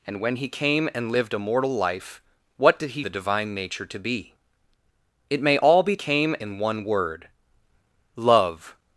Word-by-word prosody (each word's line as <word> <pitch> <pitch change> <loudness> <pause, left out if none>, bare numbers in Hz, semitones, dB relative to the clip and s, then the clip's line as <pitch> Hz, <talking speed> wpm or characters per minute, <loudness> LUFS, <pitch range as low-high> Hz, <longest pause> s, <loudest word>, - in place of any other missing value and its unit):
And 100 0 -8
when 120 +4 -2
he 135 0 -6
came 150 +3 +1
and 120 -1 -4
lived 120 -2 0
a - - -2
mortal 130 +6 -1
life 90 +1 -4 0.4
what - - +6
did 150 -3 -6
he 145 +3 -6
the - - -5
divine 100 +1 -3
nature 95 -2 -7
to - - -11
be? 115 -1 -6 1.0
It 145 - -1
may 145 -1 +5
all 175 +6 +7
be 200 +1 0
came 150 -3 +1
in 100 -2 -10
one 110 0 -3
word: 95 -6 -3 0.9
LOVE. 115 -8 +3
115 Hz, 175 wpm, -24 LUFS, 100-145 Hz, 1.0 s, all